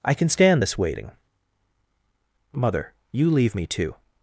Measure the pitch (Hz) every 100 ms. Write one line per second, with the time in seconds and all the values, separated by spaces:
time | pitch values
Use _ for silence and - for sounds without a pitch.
0 | - 143 170 - 190 165 98 - 85 52
1 | 57 _ _ _ _ _ _ _ _ _
2 | _ _ _ _ _ 139 123 85 - _
3 | _ 123 165 151 117 98 80 - 85 -
4 | _ _